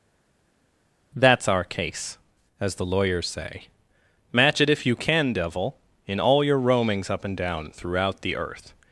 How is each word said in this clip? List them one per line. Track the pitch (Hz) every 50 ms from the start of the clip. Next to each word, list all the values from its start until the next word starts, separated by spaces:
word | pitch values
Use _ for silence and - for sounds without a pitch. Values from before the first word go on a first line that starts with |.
| _ _ _ _ _ _ _ _ _ _ _ _ _ _ _ _ _ _ _ _ _ _ -
"That's | 127 127 127 123 - -
our | - 98 92 87
case," | - - - 87 76 - - - - - _ _ _ _ _ _ _ _ _
as | 101 98 -
the | - 95
lawyers | 90 92 98 98 95 90 87 85
say: | - - - 92 - - - - _ _ _ _ _ _ _ _ _ _ _ _ _
match | - 120 131 147 - -
it | 147 143
if | 151 - -
you | 127 117
can, | - - - 160 165 147 127
devil, | 110 92 85 85 82 90 95 131 - _ _ _ _ _ _
in | - 98 98
all | 82 120 135 147 147
your | 143 143
roamings | 135 127 123 127 123 117 113 101 98 92 -
up | 101 92 -
and | 101 95
down | 90 90 87 85 80 78 -
throughout | - - - 87 87 90 95 98 92 -
the | - 95 -
earth! | - 82 - - - - - - _ _ _